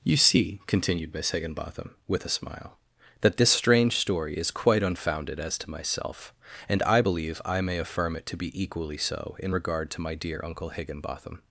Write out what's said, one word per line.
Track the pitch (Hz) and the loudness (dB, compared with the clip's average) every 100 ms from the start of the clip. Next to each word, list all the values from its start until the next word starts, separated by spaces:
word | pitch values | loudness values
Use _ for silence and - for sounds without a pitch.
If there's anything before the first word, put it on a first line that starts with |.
"You | - 151 | 4 4
see," | - 131 - 101 | 6 6 2 -4
continued | - 101 - 85 80 | 0 0 2 -2 -4
Miss | 78 - | -4 -4
Higginbotham, | 85 80 76 78 - - _ - | -2 -4 -6 -8 -10 -12 _ -4
with | 98 | -2
a | - | -2
smile, | - - - - - _ _ - _ | -6 -6 -12 -14 -18 _ _ -20 _
"that | 107 - | 2 6
this | 120 | 6
strange | - - 120 120 - | 6 6 6 6 2
story | - 87 78 | 0 0 0
is | 78 - | -2 -4
quite | - - 107 | 2 4 4
unfounded | 95 87 - 78 71 73 | 2 0 -2 -2 -4 -6
as | 78 - | -4 -6
to | - | -6
myself, | 76 76 - - - - _ - - - | -6 -4 -4 -4 -8 -16 _ -20 -16 -2
and | 101 | 0
I | - 113 | 4 4
believe | 110 85 80 80 | 4 0 -2 -4
I | - 92 | -2 0
may | 92 87 | 0 -2
affirm | 85 - 85 78 | -2 -2 -2 -2
it | - | -6
to | 85 | -6
be | 87 - | -6 -4
equally | 92 82 78 76 | -4 -4 -6 -4
so | - 76 - - | -4 -4 -8 -6
in | 95 | -2
regard | 92 87 82 78 | -2 0 -4 -4
to | - | -6
my | 82 | -6
dear | 80 85 80 | -4 -4 -6
uncle | 82 82 82 | -6 -8 -8
Higginbotham. | - 78 73 71 67 - 80 _ | -6 -8 -8 -8 -8 -10 -14 _